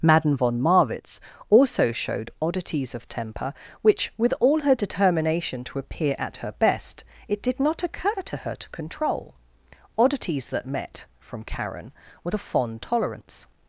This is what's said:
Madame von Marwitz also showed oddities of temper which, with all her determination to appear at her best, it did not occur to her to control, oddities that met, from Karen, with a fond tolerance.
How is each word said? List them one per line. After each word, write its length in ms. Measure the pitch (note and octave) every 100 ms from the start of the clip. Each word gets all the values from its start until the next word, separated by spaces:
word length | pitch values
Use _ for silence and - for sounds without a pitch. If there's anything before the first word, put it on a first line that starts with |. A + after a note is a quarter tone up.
Madame 340 | D#3+ D#3+ D#3
von 240 | C#3 B2 A#2+
Marwitz 600 | D3 F#3 B2+ F#2 - - - - -
also 420 | A3 C4+ - B2
showed 400 | A#2 - A2 A2 -
oddities 540 | D#3+ F3+ - D3+ B2+
of 120 | A#2 -
temper 460 | - A2+ - C3 - - -
which, 300 | A3 - - -
with 160 | A3+ -
all 220 | C4 D#4
her 140 | D4
determination 880 | C4 F#3+ - G3 E3+ D#3+ E3 - B2
to 160 | B2+ C3+
appear 360 | - - D3+ -
at 200 | C3 -
her 160 | G#2+
best, 500 | - G#3+ A#2+ - - - - -
it 140 | G3+
did 180 | B3 B3+
not 240 | C#4 E4
occur 380 | E4+ - G4 G#4+
to 120 | F#4 C3+
her 180 | -
to 140 | A2 -
control, 640 | - D#3+ - D4+ - - _ _ _ _ - - -
oddities 500 | B3+ C4+ - C#3+ -
that 180 | C3
met, 400 | B2+ C3+ E2+ - - _
from 240 | - A2
Karen, 480 | G#2+ - G#2 E2+ G2 - - -
with 100 | F3
a 60 | G3+
fond 440 | - D3 A#2+ A2+
tolerance. 640 | - A#3+ D3+ A2 - - - _